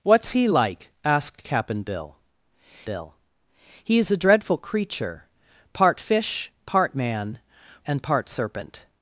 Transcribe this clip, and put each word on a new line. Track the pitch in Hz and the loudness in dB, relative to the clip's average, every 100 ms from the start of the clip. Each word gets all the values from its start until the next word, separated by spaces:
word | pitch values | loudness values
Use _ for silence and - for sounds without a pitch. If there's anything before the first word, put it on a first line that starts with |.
"What's | 196 233 - | 6 4 4
he | 254 240 | 0 2
like?" | 151 110 90 - _ | 2 2 -4 -18 _
asked | 151 147 - - | 0 0 -2 -16
Cap'n | - 127 - 104 | -4 -4 -2 -6
Bill | 101 92 76 _ _ _ _ _ _ - | -6 -8 -10 _ _ _ _ _ _ -16
Bill. | - 95 80 _ _ _ _ _ - - | -10 -10 -10 _ _ _ _ _ -20 -18
"He | - 226 | 0 0
is | 208 | 2
a | 196 | 2
dreadful | 190 208 - 170 | 4 4 4 -4
creature, | - 214 196 - 95 82 _ _ _ _ _ | -2 -4 -4 -6 -8 -8 _ _ _ _ _
part | - 185 - | 2 4 4
fish, | - 220 214 - - _ | -2 -2 0 -8 -12 _
part | - 190 180 | -2 0 0
man, | 135 120 110 104 120 _ _ - - | -2 -4 -4 -6 -10 _ _ -20 -14
and | - 143 | -6 -6
part | - 139 - | 0 -2 -2
serpent. | - 110 101 78 - _ _ | -6 -6 -6 -14 -18 _ _